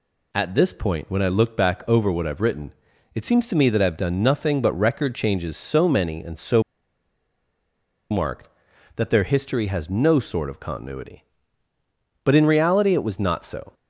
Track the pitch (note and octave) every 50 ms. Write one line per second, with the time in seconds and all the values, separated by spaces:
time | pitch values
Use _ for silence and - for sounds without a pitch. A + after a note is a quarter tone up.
0 | _ _ _ _ _ _ _ G2+ G2 F2 F#2+ B2 F3+ F#3 - - - G#2 F2 D#2
1 | - - F#2+ G2 G2 F#2 F#2 G2+ A2+ A#2 - - G2 F2+ F2+ - - - A#2 A#2
2 | G#2 G2+ F2 E2+ E2 D#2 D2 D#2+ G#2 A#2 D#2 D2 D2 C#2 - _ _ _ _ _
3 | _ _ _ A2 - - A#3+ A#3+ A#3 - G3+ D3+ C#3 B2 G#2+ G#2 G2 F#2 E2 -
4 | F#2+ F2 F2 F#2 G#2+ B2+ C#3+ - - D#3 D3 C#3 A#2 G#2+ C2 E2 G#2 A#2 A#2+ -
5 | C#3+ C3+ A#2+ - - A2 G2 F2+ E2+ E2 D2+ - - - - D3+ F3 F3+ C#3 G#2
6 | F2+ E2 D#2 D#2 - E2 E2 - - - A#2+ A2 A2 _ _ _ _ _ _ _
7 | _ _ _ _ _ _ _ _ _ _ _ _ _ _ _ _ _ _ _ _
8 | _ _ G#2+ G2 D#2+ C#2 B1 - - _ _ _ _ _ _ _ _ _ _ -
9 | A2+ - - G#2+ F#2 - C#3 C#3 - - - A#2+ G#2+ G2 G2 F2 D#2 D#2+ F#2+ G#2+
10 | C3+ D#3+ E3 C3+ A2 - - F2 D2 C#2 C2+ - - - C#2 A1+ A1+ C2+ C2+ C2
11 | C2 - - - _ _ _ _ _ _ _ _ _ _ _ _ _ _ _ _
12 | _ _ _ _ _ C3 C3+ D#3 D#3 D3+ D#3 D3+ D#3 E3+ F#3 G3+ G#3 G3+ F#3 C#3+
13 | F2 G#2+ F#2+ - G2+ F2+ E2 - - - - - - - _ _ _